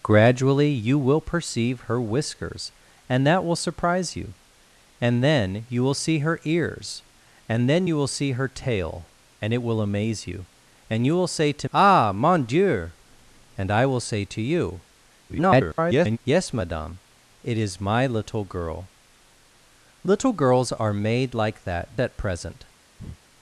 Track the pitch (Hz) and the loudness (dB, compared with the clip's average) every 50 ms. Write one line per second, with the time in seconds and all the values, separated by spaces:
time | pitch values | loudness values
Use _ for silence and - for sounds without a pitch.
0 | - - 107 104 110 120 127 127 131 135 139 139 147 147 147 120 104 117 139 147 | 2 6 6 8 8 6 6 4 2 2 2 4 2 2 0 0 0 0 0 2
1 | 135 127 143 160 - - - 170 - - - 120 117 123 131 120 - - 117 123 | 4 2 2 2 0 -2 -4 -4 -4 -4 -4 -2 -2 -2 -2 -6 -4 -4 -2 -2
2 | 123 104 107 139 151 - - - - - - 90 - - - _ - - - _ | -2 -2 -2 -2 -2 -4 -8 -10 -12 -10 -10 -12 -14 -14 -16 _ -20 -20 -20 _
3 | _ - 127 127 135 143 170 190 160 170 170 - - 180 160 - - 175 175 185 | _ -2 0 2 4 4 4 2 2 0 -2 -2 -2 -6 -6 -2 -2 0 0 0
4 | 180 - - 90 85 - - _ _ _ _ _ _ _ _ _ _ _ _ _ | -2 -6 -8 -10 -12 -12 -14 _ _ _ _ _ _ _ _ _ _ _ _ _
5 | 123 120 120 120 127 147 160 135 101 92 92 107 113 123 123 120 123 135 139 - | 0 0 2 4 4 4 4 2 0 0 -4 -8 -8 -4 -2 0 0 0 0 -2
6 | - - 160 156 139 160 165 - - 151 160 175 147 - - - - - - - | -2 -2 -2 0 0 -2 -4 -4 -4 -2 -2 0 -2 -2 -6 -10 -12 -14 -14 -16
7 | _ _ _ _ _ _ _ - _ - 113 117 123 127 151 180 190 170 160 147 | _ _ _ _ _ _ _ -20 _ -4 0 0 2 2 2 2 2 0 0 0
8 | 143 123 - - 143 139 127 120 135 127 _ - - 135 117 98 87 80 82 85 | 0 -2 -2 -2 -2 -2 -2 -2 -4 -6 _ -6 -4 -2 -2 -2 -2 -4 -6 -10
9 | 80 - _ _ _ _ _ _ 104 107 120 123 120 117 113 110 107 101 101 101 | -16 -18 _ _ _ _ _ _ -4 -2 -2 -2 0 -2 -2 0 0 0 -2 -2
10 | 104 113 113 - - 95 87 92 92 _ _ _ _ _ _ _ _ - 113 113 | -2 -2 -4 -6 -8 -10 -10 -12 -12 _ _ _ _ _ _ _ _ -4 -2 0
11 | 120 135 165 180 180 160 - - 156 147 139 - - 135 - 151 185 202 190 160 | 2 2 2 2 0 -2 0 0 0 0 0 -2 -6 -2 2 4 6 6 6 6
12 | 120 104 95 101 127 165 185 165 127 110 123 170 202 190 139 95 82 85 - _ | 4 2 2 2 2 4 4 2 2 0 2 2 2 2 0 0 -4 -8 -12 _
13 | _ _ - _ - - - - - _ - - 95 92 104 110 131 139 131 120 | _ _ -20 _ -20 -20 -20 -20 -20 _ -8 -6 -2 0 2 2 2 2 0 -2
14 | - - 120 104 101 - - 117 110 131 170 175 120 82 87 90 - _ _ _ | -2 -4 -4 -4 -4 -6 -6 -6 -4 -2 -2 -2 -2 -4 -6 -12 -18 _ _ _
15 | _ _ _ _ _ _ - - 165 190 117 131 135 80 76 - 165 170 123 143 | _ _ _ _ _ _ -4 0 4 6 6 4 4 2 -2 -2 0 2 2 2
16 | 175 208 220 - _ 120 139 185 185 - - 117 92 85 85 78 78 80 87 90 | 2 2 0 -2 _ 0 0 0 0 -2 -4 -4 -4 -4 -6 -8 -8 -10 -12 -16
17 | _ _ _ _ _ _ _ _ - - 117 110 110 101 90 90 101 98 110 120 | _ _ _ _ _ _ _ _ -6 -4 -2 -2 -2 -2 -4 -6 -2 0 0 0
18 | 131 139 117 110 101 - - 110 101 90 - 90 85 80 80 82 95 - _ _ | 0 0 -2 -4 -4 -4 -8 -8 -8 -6 -8 -8 -6 -6 -8 -10 -12 -16 _ _
19 | _ _ _ _ _ _ _ _ _ _ _ _ _ _ _ _ _ _ _ _ | _ _ _ _ _ _ _ _ _ _ _ _ _ _ _ _ _ _ _ _
20 | - 175 202 208 - 262 233 160 143 127 127 127 127 - - - 113 107 104 101 | 0 0 0 2 2 -2 0 2 4 4 4 4 2 0 -4 -2 -2 -2 0 0
21 | 104 110 117 123 135 127 120 113 107 107 104 - _ 101 87 85 - - - - | 0 0 0 0 -2 -2 -2 -2 -2 -2 -4 -6 _ -6 -6 -6 -8 -6 -4 -4
22 | 127 - _ - - 104 90 85 - 82 - - - - _ _ _ _ _ _ | -4 -4 _ -6 -6 -4 -4 -6 -8 -12 -14 -16 -20 -20 _ _ _ _ _ _
23 | - - - _ _ _ _ _ | -18 -18 -18 _ _ _ _ _